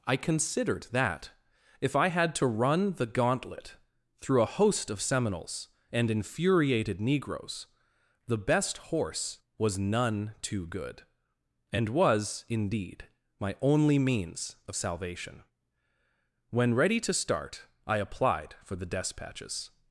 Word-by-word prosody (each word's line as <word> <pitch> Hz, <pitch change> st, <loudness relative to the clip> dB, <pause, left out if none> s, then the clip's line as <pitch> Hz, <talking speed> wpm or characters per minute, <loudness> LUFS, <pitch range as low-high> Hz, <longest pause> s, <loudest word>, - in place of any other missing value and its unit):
I 130 Hz, +2 st, +3 dB
considered 160 Hz, -, 0 dB
that, -, -, 0 dB, 0.5 s
if -, -, -1 dB
I -, -, +6 dB
had 170 Hz, -3 st, +2 dB
to -, -, +3 dB
run 145 Hz, -, +2 dB
the 125 Hz, -6 st, -1 dB
gauntlet 125 Hz, +2 st, -1 dB, 0.4 s
through 130 Hz, -4 st, +3 dB
a 110 Hz, -, +1 dB
host 205 Hz, -, +3 dB
of 100 Hz, -2 st, -5 dB
Seminoles 110 Hz, -11 st, -1 dB, 0.2 s
and 120 Hz, -1 st, +2 dB
infuriated 120 Hz, -, +2 dB
negroes, 135 Hz, +4 st, -2 dB, 0.6 s
the 115 Hz, -1 st, 0 dB
best 95 Hz, -, +2 dB
horse -, -, -3 dB, 0.2 s
was 110 Hz, -3 st, +1 dB
none 105 Hz, +1 st, 0 dB
too 95 Hz, -5 st, -5 dB
good, -, -, -10 dB, 0.7 s
and 115 Hz, -2 st, 0 dB
was, 105 Hz, -2 st, +3 dB
indeed, 105 Hz, -5 st, -4 dB, 0.3 s
my 100 Hz, -1 st, -4 dB
only 145 Hz, +1 st, +5 dB
means 120 Hz, -11 st, -1 dB
of -, -, -8 dB
salvation. 90 Hz, 0 st, -5 dB, 1.1 s
When 120 Hz, 0 st, +3 dB
ready 190 Hz, -, +5 dB
to 195 Hz, -, 0 dB
start, -, -, -1 dB, 0.2 s
I -, -, +2 dB
applied -, -, -1 dB
for 65 Hz, +10 st, -9 dB
the 95 Hz, +1 st, -8 dB
despatches. 90 Hz, +1 st, -6 dB
120 Hz, 125 wpm, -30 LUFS, 105-145 Hz, 1.1 s, I